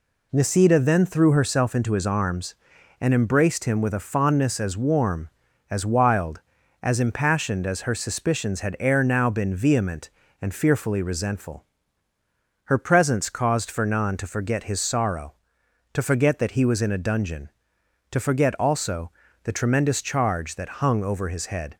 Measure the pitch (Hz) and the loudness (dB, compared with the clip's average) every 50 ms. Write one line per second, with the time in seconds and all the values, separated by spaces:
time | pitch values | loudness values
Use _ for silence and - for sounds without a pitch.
0 | _ _ _ _ _ _ - 139 135 - - 180 185 175 170 156 127 143 160 180 | _ _ _ _ _ _ 0 0 0 2 4 6 6 8 6 6 4 4 4 4
1 | 190 180 - 156 160 156 143 147 131 - - 139 127 120 - 123 117 110 107 98 | 2 2 4 4 4 6 6 4 2 2 2 0 0 2 0 -2 0 0 0 0
2 | 87 104 98 104 98 92 90 90 87 - - _ _ _ _ _ _ _ _ _ | 0 0 0 0 0 0 -2 -4 -6 -10 -16 _ _ _ _ _ _ _ _ _
3 | - - 127 123 120 98 127 143 156 165 - - - 127 110 107 110 107 101 98 | 0 2 4 2 2 4 4 4 4 2 0 -2 -2 -2 0 0 0 -2 -2 -4
4 | - - - 139 139 147 147 143 135 123 - - 107 98 87 101 123 143 160 151 | -6 -4 -2 0 2 2 2 2 0 0 -2 -4 -4 -4 -4 -2 0 0 2 2
5 | 127 101 87 80 82 80 _ _ _ _ _ _ _ _ - 101 92 104 113 123 | 2 0 -2 -4 -8 -12 _ _ _ _ _ _ _ _ -6 -4 -2 0 2 4
6 | 123 123 113 101 87 80 78 - _ _ _ _ _ _ _ _ - 123 123 117 | 4 4 4 2 0 -4 -8 -12 _ _ _ _ _ _ _ _ -4 -2 0 0
7 | 123 117 - - 143 147 160 151 - - 104 95 90 95 92 - - 127 117 - | 0 -2 -2 0 0 0 0 0 -2 -4 -4 -2 -2 -4 -4 -4 -4 -6 -6 -4
8 | - 107 - - _ 165 160 - - 107 95 - - 101 90 - - 131 135 135 | -4 -8 -8 -4 _ -2 -2 -2 -2 -4 -4 -4 -6 -8 -6 -2 0 0 2 2
9 | 131 127 123 127 123 120 104 110 101 95 95 92 113 151 147 123 101 90 82 78 | 2 2 2 2 0 0 0 0 -2 -2 -2 0 2 2 2 2 0 -2 -6 -8
10 | - - _ _ _ _ _ _ - 98 - - - 156 147 - - 113 104 101 | -14 -20 _ _ _ _ _ _ -6 -6 -4 0 2 2 2 2 0 -4 -4 -2
11 | 92 90 90 80 101 101 101 95 - - 76 73 _ _ _ _ _ _ _ _ | -2 -4 -4 -4 -4 -4 -6 -6 -8 -14 -14 -16 _ _ _ _ _ _ _ _
12 | _ _ _ _ _ _ _ _ _ _ _ _ _ - 135 120 _ - 175 175 | _ _ _ _ _ _ _ _ _ _ _ _ _ -2 -2 -2 _ 4 4 4
13 | 170 143 127 101 - - - - 123 117 117 113 107 - - - 110 104 107 110 | 6 4 0 -2 -2 -6 -6 -2 0 0 0 0 -2 -4 -4 -2 -2 0 0 0
14 | 107 101 95 90 - - - 107 95 92 113 104 - - 101 90 - - - 120 | 0 -2 -2 -4 -8 -6 -6 -6 -4 -4 -4 -4 -4 -6 -6 -4 -4 -2 -2 -2
15 | 113 107 90 78 73 71 _ _ _ _ _ _ _ _ _ _ _ _ _ - | -2 -2 -2 -6 -8 -12 _ _ _ _ _ _ _ _ _ _ _ _ _ -6
16 | 127 - 139 120 139 147 147 - 120 104 - 135 131 120 120 98 113 104 101 92 | 0 0 2 4 4 2 2 2 -2 -2 2 2 2 2 2 2 0 0 -2 -2
17 | 87 110 110 113 104 85 82 73 71 - _ _ _ _ _ _ _ _ _ _ | -2 -2 0 0 -2 -4 -6 -10 -12 -16 _ _ _ _ _ _ _ _ _ _
18 | _ _ - 135 - 143 139 131 147 131 - - 113 139 151 - - - 92 85 | _ _ -6 -4 -2 0 0 2 2 0 0 0 -2 -2 0 -2 -4 -6 -6 -6
19 | 85 - _ _ _ _ _ _ _ - 107 - 123 120 127 139 143 143 135 - | -8 -10 _ _ _ _ _ _ _ -6 -4 -2 0 2 2 2 2 2 0 -2
20 | - - - 139 123 110 92 85 82 - - - 90 - - - 143 139 120 107 | -4 -4 -2 0 0 0 0 -2 -6 -8 -10 -12 -12 -12 -6 -2 0 2 2 2
21 | 98 98 104 92 98 85 87 85 - - 104 90 78 73 - | 0 -2 -2 -2 -4 -4 -4 -6 -6 -6 -6 -8 -8 -8 -10